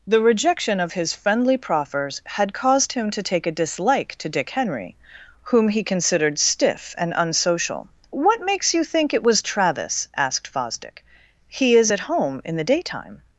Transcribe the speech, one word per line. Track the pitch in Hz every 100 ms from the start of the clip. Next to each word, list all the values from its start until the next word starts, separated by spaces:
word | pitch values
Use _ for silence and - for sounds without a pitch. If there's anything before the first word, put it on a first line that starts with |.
| -
The | 220
rejection | 226 220 311 349 - 190
of | 175
his | 185 165
friendly | - 202 226 247 262
proffers | - 160 143 143 139 -
had | - - 202
caused | - 262 269 262
him | 254 214
to | 208
take | 185 175
a | 170
dislike | 160 160 - 196 269 -
to | - 160
Dick | 147 131
Henry, | - 233 127 87 - - - - _
whom | - 240 220
he | 214
considered | 190 185 - 170 151 147
stiff | - - - - - -
and | 170
unsocial. | - 165 160 175 170 - 65 - _ _
"What | 269 349 453
makes | 370 392 -
you | 339
think | 311 320 302
it | 247
was | 226 214
Travis?" | - - 185 131 82 - - -
asked | 135 - -
Fosdick. | 135 120 - - - _ - _ _ _
"He | - 254
is | 233 220
at | 202
home | - 330 151 135 -
in | 165
the |
daytime." | 156 302 - 117 - 104 _